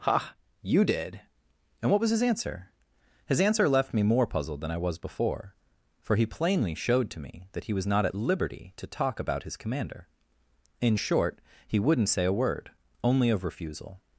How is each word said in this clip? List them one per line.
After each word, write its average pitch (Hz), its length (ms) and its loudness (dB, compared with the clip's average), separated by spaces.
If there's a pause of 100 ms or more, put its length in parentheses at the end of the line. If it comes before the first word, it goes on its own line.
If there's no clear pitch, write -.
"Ha! - 300 0 (280)
You 135 200 4
did! 92 380 -2 (580)
And 120 120 2
what 202 100 4
was 226 80 2
his 220 140 0
answer?" 139 480 -4 (560)
"His 139 120 2
answer 202 300 2
left 135 240 2
me 110 80 2
more 113 240 4
puzzled 73 360 -4
than 78 100 -4
I 82 60 -2
was 87 200 -2
before; - 560 -4 (460)
for - 160 0
he 113 100 4
plainly 156 480 0
showed 120 380 0
to - 80 -10
me 87 320 -12
that - 140 -6
he 107 80 -4
was 95 120 0
not 101 220 2
at - 80 -2
liberty 110 600 -2
to - 100 -10
talk 135 320 -4
about 71 240 -2
his - 120 -10
commander. 113 520 -8 (760)
In 117 140 4
short, 101 480 0 (260)
he 110 120 2
wouldn't 120 280 2
say 92 160 0
a 92 80 4
word, 98 400 -2 (320)
only 127 260 4
of 98 140 2
refusal." 80 560 -8 (180)